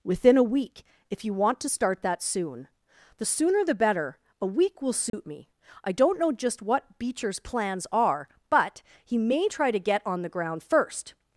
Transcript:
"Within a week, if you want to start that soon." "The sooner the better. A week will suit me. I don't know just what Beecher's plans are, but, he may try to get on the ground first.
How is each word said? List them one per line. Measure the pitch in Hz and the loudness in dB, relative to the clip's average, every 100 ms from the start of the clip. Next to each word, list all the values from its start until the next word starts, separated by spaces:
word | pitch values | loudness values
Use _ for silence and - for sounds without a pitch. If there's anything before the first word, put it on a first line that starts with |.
"Within | 190 180 254 | -4 4 6
a | 262 | 8
week, | 240 269 247 - _ _ _ | 4 2 -4 -12 _ _ _
if | 202 | -8
you | 220 | -6
want | 196 208 254 | 0 0 0
to | 294 | -6
start | - 196 185 | -2 -2 -2
that | 190 175 | -4 -4
soon." | - 196 165 123 143 _ _ _ - _ | -4 -4 -4 -8 -16 _ _ _ -20 _
"The | |
sooner | - - 330 403 | -6 0 2 2
the | 349 | 2
better. | 208 220 185 143 - _ _ | 2 2 2 -4 -10 _ _
A | 190 | -4
week | 214 381 - | 2 0 0
will | 269 | -4
suit | - - 214 - | -2 -4 -8 -12
me. | 147 - _ - - | -16 -18 _ -20 -10
I | 196 | -6
don't | 185 294 370 | 2 2 4
know | 330 | -2
just | 240 247 - | 0 -4 -4
what | 202 262 _ - | -2 -2 _ -8
Beecher's | 240 247 214 190 | -8 -4 -6 -6
plans | - 240 202 185 - | -6 -4 -4 -6 -4
are, | 220 226 143 139 _ _ | 0 2 0 -6 _ _
but, | 302 180 - _ - | 2 2 -6 _ -20
he | _ 233 | _ -2
may | 226 277 403 | 0 2 0
try | - 269 | 0 0
to | 214 | 0
get | 180 202 208 | 0 -2 -2
on | 180 | -6
the | 175 | -4
ground | 180 165 165 | -6 -6 -6
first. | - 320 202 - - _ _ | 0 2 2 -8 -14 _ _